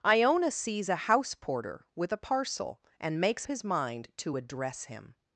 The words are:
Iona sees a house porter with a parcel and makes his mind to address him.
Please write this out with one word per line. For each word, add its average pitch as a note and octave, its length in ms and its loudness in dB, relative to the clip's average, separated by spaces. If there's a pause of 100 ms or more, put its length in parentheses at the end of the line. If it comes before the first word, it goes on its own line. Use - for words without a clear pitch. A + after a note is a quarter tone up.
Iona B3 460 6
sees G#3 400 -4
a F3 180 0
house B3 280 4
porter - 500 -6 (100)
with F3 160 -2
a G#3+ 60 0
parcel - 640 -4 (180)
and D#3 220 -2
makes G#3 240 0
his C4+ 180 -6
mind C3 440 -2 (100)
to D3 180 -4
address C3 500 -6
him. A2 320 -16 (180)